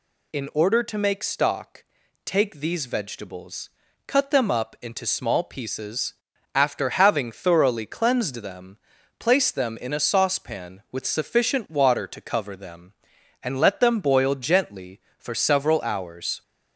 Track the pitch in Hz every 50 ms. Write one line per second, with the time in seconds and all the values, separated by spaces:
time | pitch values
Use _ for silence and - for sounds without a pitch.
0 | _ _ _ _ _ _ - 143 139 139 _ 151 165 196 208 233 233 - - 214
1 | 202 202 202 196 - - - - 147 117 98 98 101 _ _ - _ _ _ _
2 | _ _ _ _ _ - - 196 220 202 - 147 143 165 175 165 139 120 120 107
3 | 101 - - - 107 92 95 90 87 92 - - - - _ _ _ _ _ _
4 | _ - - 277 277 - - 269 247 190 127 113 113 - - _ - 117 113 -
5 | 120 - - - 127 117 123 160 175 _ - 139 117 104 - - 107 104 113 117
6 | - - _ _ _ _ _ _ _ _ _ 131 143 147 - - 143 127 - -
7 | 190 208 180 151 123 117 - - - 180 175 160 147 131 120 113 110 - - -
8 | 226 240 262 254 220 151 123 120 101 98 92 92 92 92 98 _ _ _ _ _
9 | _ _ _ _ - 226 247 285 - - - 143 123 113 113 110 - 127 147 156
10 | - - - 190 190 185 - - _ - 113 95 90 90 92 98 _ _ - 131
11 | - - - 156 147 - - 233 233 - - 262 208 _ 165 143 135 131 123 113
12 | 101 - - - _ - - 117 101 101 98 92 98 90 85 87 87 95 _ _
13 | _ _ _ _ _ _ _ _ - 127 135 131 147 170 - - 247 240 240 214
14 | 165 143 135 131 131 135 139 135 123 135 170 190 180 - 101 98 92 90 95 _
15 | _ _ _ _ - - 117 - - - 147 143 139 151 160 151 - 117 107 98
16 | 92 85 85 87 87 - - - _ _ _ _ _ _ _